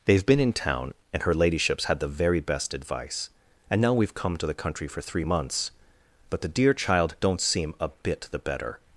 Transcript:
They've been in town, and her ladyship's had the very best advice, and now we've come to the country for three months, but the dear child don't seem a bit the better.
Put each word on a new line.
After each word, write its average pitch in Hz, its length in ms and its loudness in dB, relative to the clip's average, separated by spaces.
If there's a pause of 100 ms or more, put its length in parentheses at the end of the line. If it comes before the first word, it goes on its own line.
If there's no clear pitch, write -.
They've 98 200 6
been 135 140 6
in 127 140 2
town, 65 400 -4 (200)
and - 100 -4
her 85 120 2
ladyship's 82 500 2
had 82 160 -2
the 73 80 -4
very 85 320 2
best 73 340 -4
advice, - 560 -8 (400)
and 104 120 4
now 117 120 4
we've 110 200 2
come 90 240 -2
to - 80 -4
the 76 80 -2
country 76 340 -6
for 73 140 -8
three 85 220 -4
months, 78 500 -2 (580)
but - 120 -4
the 90 60 -4
dear 131 260 4
child 87 460 2
don't 95 220 2
seem 78 380 -2
a 80 100 -2 (140)
bit - 260 -4
the 73 80 -8
better. 62 420 -6 (160)